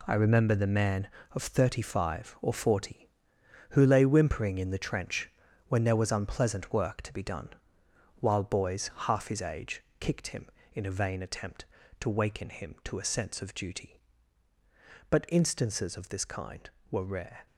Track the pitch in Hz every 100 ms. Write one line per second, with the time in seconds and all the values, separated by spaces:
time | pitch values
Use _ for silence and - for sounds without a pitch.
0 | - 107 107 117 113 101 101 104 101 95
1 | 95 - - - - - 127 120 - -
2 | 85 82 - - 120 - - 98 - -
3 | - _ _ _ _ - - - 135 131
4 | 135 151 156 - 104 92 92 95 - 101
5 | 82 - - _ _ _ _ 120 117 113
6 | 110 107 101 - 120 101 - 110 82 -
7 | - - 92 82 - - _ _ _ _
8 | _ _ 117 104 101 104 92 95 - -
9 | - 107 - 104 87 78 - - _ _
10 | - - - 104 - _ _ - 98 95
11 | 98 92 92 - 95 - - - - -
12 | 123 104 107 104 87 - 80 - - 95
13 | - - 98 - 95 - 92 - - -
14 | _ _ _ _ _ _ _ _ - -
15 | - 156 - 170 165 - 113 - 90 -
16 | 92 95 - - 53 - - _ _ 104
17 | 92 92 - - -